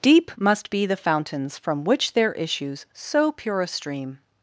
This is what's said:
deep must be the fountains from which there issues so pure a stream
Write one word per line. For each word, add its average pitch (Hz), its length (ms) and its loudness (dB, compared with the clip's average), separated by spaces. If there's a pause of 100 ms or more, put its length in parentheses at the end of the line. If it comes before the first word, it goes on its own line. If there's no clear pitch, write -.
deep 320 360 6
must 208 340 0
be 202 140 0
the 190 100 0
fountains 151 640 -2
from 147 240 -2
which 240 300 0
there 226 220 2
issues 143 580 -6
so 302 400 0
pure 202 280 -4
a 175 60 0
stream 135 520 -8 (240)